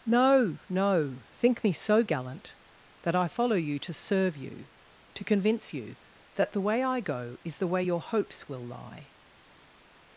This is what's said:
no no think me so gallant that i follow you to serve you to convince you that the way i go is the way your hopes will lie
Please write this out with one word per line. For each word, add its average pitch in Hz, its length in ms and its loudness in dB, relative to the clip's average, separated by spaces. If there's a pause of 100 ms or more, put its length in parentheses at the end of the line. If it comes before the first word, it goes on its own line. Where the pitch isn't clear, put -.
no 240 600 4
no 180 540 2 (140)
think 240 280 2
me 208 80 4
so 214 320 2
gallant 135 540 -4 (460)
that 170 140 0
i 180 120 2
follow 240 280 2
you 147 240 0
to - 140 -8
serve 190 420 0
you - 320 -12 (460)
to - 100 -8
convince 214 500 0
you 117 220 -8 (400)
that - 160 0
the 208 80 -2
way 208 220 0
i 254 180 0
go 123 440 -6
is 165 140 -8
the 185 100 0
way 185 140 0
your 175 220 0
hopes - 460 -4
will 127 180 -8
lie 123 460 -14 (1040)